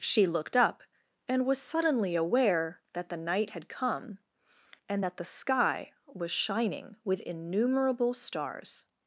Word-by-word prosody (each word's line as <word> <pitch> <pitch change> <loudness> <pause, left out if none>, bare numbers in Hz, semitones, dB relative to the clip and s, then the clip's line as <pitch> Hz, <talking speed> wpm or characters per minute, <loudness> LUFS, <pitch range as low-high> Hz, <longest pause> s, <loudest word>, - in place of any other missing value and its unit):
She 210 -5 +6
looked 170 +6 -1
up, 245 - +5 0.5
and 255 0 +2
was 270 0 +2
suddenly 275 - +2
aware 170 -2 +2
that 175 0 -6
the 170 -2 -6
night 180 +6 0
had 170 -1 -10
come, 250 -4 -3 0.7
and 200 -1 -1
that 180 -1 -3
the 175 - -6
sky 260 +4 +1
was 175 - -7
shining 215 0 -1
with 190 -2 0
innumerable 245 +9 +1
stars. 245 - -3
210 Hz, 140 wpm, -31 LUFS, 175-255 Hz, 0.7 s, She